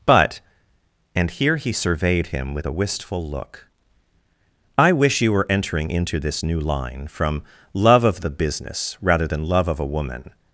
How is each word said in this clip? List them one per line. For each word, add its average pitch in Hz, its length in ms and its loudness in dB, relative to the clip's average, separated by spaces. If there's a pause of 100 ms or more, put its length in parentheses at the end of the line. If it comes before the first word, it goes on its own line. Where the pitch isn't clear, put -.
But" 104 360 4 (720)
and 87 140 2
here 151 280 0
he 123 140 -4
surveyed 87 560 0
him 67 260 -6
with 76 140 -6
a 69 60 -4
wistful 87 600 -6
look, - 400 -10 (1080)
"I 165 140 6
wish 139 300 2
you 113 100 4
were 98 160 2
entering 87 420 0
into 85 300 0
this 73 240 -4
new 82 160 0
line 69 480 -4
from 76 360 -4 (300)
love 113 300 6
of 104 160 2
the 85 100 -4
business - 680 -6
rather 85 260 2
than 76 240 -4
love 90 200 2
of 73 100 -4
a 76 60 -2
woman. 69 460 -6 (220)